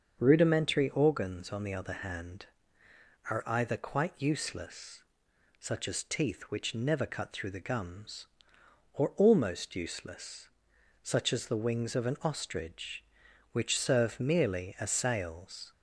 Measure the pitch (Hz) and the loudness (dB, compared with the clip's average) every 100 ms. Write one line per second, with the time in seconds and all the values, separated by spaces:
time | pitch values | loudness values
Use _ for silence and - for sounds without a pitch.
0 | _ _ 123 160 165 160 156 151 135 135 | _ _ 6 8 8 4 2 0 0 4
1 | 151 147 95 90 - 104 101 95 95 87 | 4 4 -4 -6 -6 -6 -4 -4 -6 -8
2 | 98 87 87 92 - _ _ _ - - | -6 -8 -8 -14 -18 _ _ _ -20 -20
3 | - _ - 110 123 117 120 110 - 139 | -20 _ -4 -4 0 0 0 -2 -2 -2
4 | 156 - 139 151 - 87 85 - - - | -2 -2 -2 0 -4 -8 -12 -14 -16 -18
5 | _ _ _ _ _ _ - - - 95 | _ _ _ _ _ _ -6 -4 -4 -6
6 | - - 139 - - 107 - 113 131 156 | -6 -2 0 -2 -6 -6 -4 -2 0 0
7 | 117 - 95 - 101 95 - 123 87 92 | -2 -4 -8 -6 -8 -8 -4 -4 -4 -10
8 | 104 - - _ _ - - _ _ - | -14 -14 -16 _ _ -20 -20 _ _ -2
9 | 147 - 208 202 104 87 - 92 80 - | -2 8 8 8 4 -4 -6 -4 -4 -6
10 | - 87 - - - _ _ _ _ _ | -12 -12 -14 -14 -18 _ _ _ _ _
11 | - 123 - 123 - 110 117 117 117 131 | -2 0 2 -2 -2 0 0 0 0 0
12 | 117 147 160 143 - 87 80 - - - | -2 -2 -4 -4 -6 -6 -6 -12 -12 -12
13 | _ _ - - _ 120 - - - 127 | _ _ -20 -20 _ -4 -2 -2 2 4
14 | 113 - 127 170 120 92 90 - 104 - | 2 0 0 2 2 0 -6 -8 -4 0
15 | 127 113 87 82 92 - - _ | 0 0 -4 -10 -14 -16 -16 _